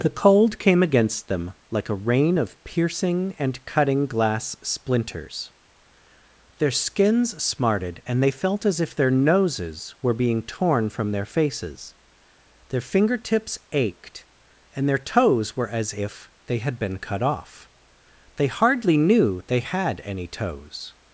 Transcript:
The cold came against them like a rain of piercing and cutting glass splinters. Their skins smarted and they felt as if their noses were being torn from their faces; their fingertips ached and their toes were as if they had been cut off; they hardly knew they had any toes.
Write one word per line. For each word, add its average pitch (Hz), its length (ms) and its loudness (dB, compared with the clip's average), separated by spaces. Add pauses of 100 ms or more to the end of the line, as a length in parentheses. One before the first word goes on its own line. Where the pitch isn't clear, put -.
The 160 80 2
cold 202 480 4
came 180 240 4
against 127 460 2
them 90 260 -4 (160)
like 107 180 -4
a 110 60 -2
rain 127 460 2
of 117 260 -4
piercing 175 760 -2
and 131 280 -4
cutting 139 400 2
glass 110 560 -2
splinters. - 920 -6 (1040)
Their 147 120 2
skins 208 720 0
smarted 98 680 -2
and 127 140 0
they 135 80 4
felt 190 340 -4
as 175 160 0
if 165 160 -4
their 135 140 2
noses 135 920 0
were 120 140 0
being 117 260 0
torn 120 480 0
from 104 240 -4
their 101 140 -2
faces; 127 680 -4 (760)
their 127 100 -2
fingertips 220 800 0 (140)
ached - 520 -4 (500)
and 139 140 -2
their 139 80 2
toes 135 580 2
were 120 140 -2
as 110 240 -4
if 104 380 -8 (160)
they 120 140 -2
had 123 180 -4
been 95 180 -2
cut 98 260 -6
off; 123 460 -6 (680)
they 143 100 2
hardly 226 500 2
knew 147 520 4
they 123 120 2
had 160 460 -4
any 95 200 -6
toes. 76 680 -10 (200)